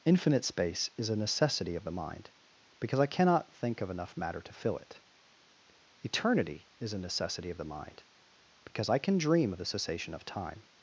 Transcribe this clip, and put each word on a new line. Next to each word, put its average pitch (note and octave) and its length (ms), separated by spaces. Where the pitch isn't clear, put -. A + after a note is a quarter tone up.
Infinite D#3+ 400
space - 540
is A2 120
a A2 60
necessity G#2+ 600
of E2+ 80
the E2 80
mind, E2 400
because C3 200
I C#3 60
cannot F3 480
think A#2+ 280
of F#2+ 100
enough F2 260
matter E2+ 240
to - 100
fill - 260
it. - 220
Eternity A#2 680
is A2+ 120
a G#2+ 60
necessity F2 540
of E2 80
the D#2+ 60
mind, - 380
because - 240
I A#2 80
can G3 220
dream D#3 340
of F2 60
the F2+ 80
cessation E2 500
of D#2 100
time. F#2 380